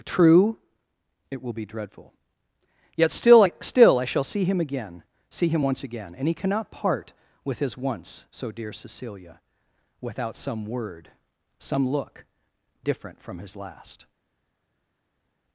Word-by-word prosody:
"True, 180 +6 +6 0.7
it 135 -1 -8
will 120 -2 -7
be 110 -1 -7
dreadful, 105 -1 -12 0.8
yet 165 -1 +3
still 235 -2 +9
I 190 -4 +5
still 240 - +7
I 125 - -2
shall 130 - 0
see 195 +7 -1
him 190 0 0
again, 125 - -6 0.3
see 175 - -1
him 160 -2 0
once 135 0 -1
again, 110 -9 -10
and 135 - -3
he 165 - +1
cannot 200 +6 -3
part - - -3 0.3
with - - -5
his - - -3
once - - -6
so - - -8
dear 110 -1 -9
Cecilia 95 -10 -11 0.6
without 115 - -7
some 110 -6 -5
word 105 -8 -8 0.5
some 135 -1 -2
look, 140 +1 -5 0.6
different - - -6
from 90 - -12
his 95 +3 -10
last." 100 -2 -14
130 Hz, 145 wpm, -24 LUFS, 105-165 Hz, 0.8 s, still